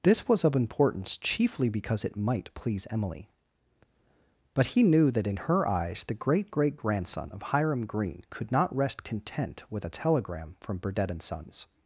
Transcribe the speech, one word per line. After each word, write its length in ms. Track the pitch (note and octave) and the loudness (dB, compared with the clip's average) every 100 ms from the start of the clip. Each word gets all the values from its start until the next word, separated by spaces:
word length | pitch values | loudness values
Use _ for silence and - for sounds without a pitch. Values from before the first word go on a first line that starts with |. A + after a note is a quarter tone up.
This 240 | - A3+ - | 6 4 4
was 160 | A3 | 4
of 120 | D#3+ | 4
importance 600 | C#3 A2+ - C#3 F#2 F#2+ - | 4 0 4 4 4 -6 -4
chiefly 520 | - - A#3 - B2 | -4 0 0 2 0
because 340 | G#2+ - G#2+ | 0 -2 -2
it 120 | - | -2
might 380 | G2+ G#2 A#2+ - | -2 0 0 -4
please 340 | - A#2+ G2+ - | -8 -4 -4 -2
Emily. 400 | A2 G2+ D#2+ - _ _ _ _ _ _ _ _ _ _ _ _ | -2 -2 -6 -14 _ _ _ _ _ _ _ _ _ _ _ _
But 140 | - B2+ | 2 2
he 160 | B3 | 4
knew 280 | A3 D#3 D3 | 6 6 6
that 160 | A#2 G#2 | 4 0
in 100 | G2 | -2
her 300 | - F#3 C#3 | 0 0 2
eyes 360 | F#2 F2 F2 | 0 -2 -6
the 80 | - | -8
great 380 | G#2+ - F3 G3 | -4 0 0 0
great 260 | D3+ D3 | 0 0
grandson 540 | D3 G#2+ G2+ F2 - - | 0 -2 0 -2 -4 -6
of 120 | G#2 | -10
Hiram 420 | - C#3 D#3 C3+ | -2 0 2 0
Greene 380 | G#2+ G#2 G2 - - | -2 -2 -2 -4 -16
could 220 | - A2+ | -10 -2
not 240 | C3 F3+ | 0 0
rest 280 | C3 C#3 - | 0 -2 -4
content 600 | - G#2+ - - A#2 - - | -6 -6 -6 -4 -4 -6 -8
with 160 | G#2+ | -8
a 40 | E2+ | -6
telegram 680 | - D#3+ D3+ F#2+ E2 D#2+ F2+ | -4 2 2 0 -8 -10 -12
from 160 | - F#2+ | -8 -4
Burdett 340 | G2 G2 F#2+ | -2 -2 -2
and 100 | E2 | -2
Sons. 460 | - D#2+ D2 - - _ | -4 -6 -6 -6 -8 _